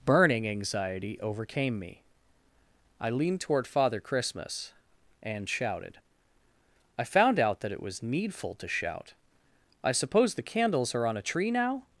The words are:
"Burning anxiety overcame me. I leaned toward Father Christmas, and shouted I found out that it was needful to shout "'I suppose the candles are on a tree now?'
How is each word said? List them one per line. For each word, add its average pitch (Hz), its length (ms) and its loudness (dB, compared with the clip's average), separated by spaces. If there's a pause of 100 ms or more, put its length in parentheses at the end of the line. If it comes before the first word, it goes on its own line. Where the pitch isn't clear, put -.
"Burning 131 420 6
anxiety 101 720 -4
overcame 110 580 -4
me. 90 220 -12 (1000)
I 117 100 -2
leaned 165 320 0
toward 135 260 0
Father 123 320 2
Christmas, - 720 -6 (500)
and 104 260 -6
shouted 92 480 -4 (1000)
I 120 60 -2
found 208 360 6
out 107 220 4
that 104 100 -4
it - 100 -6
was 98 220 -8
needful 139 520 -4
to - 120 -14
shout - 460 -6 (680)
"'I 131 100 2
suppose 202 420 2
the 165 60 -4
candles 185 520 0
are 120 120 0
on 110 120 0
a 104 40 -4
tree 196 300 -2
now?' 247 320 0 (160)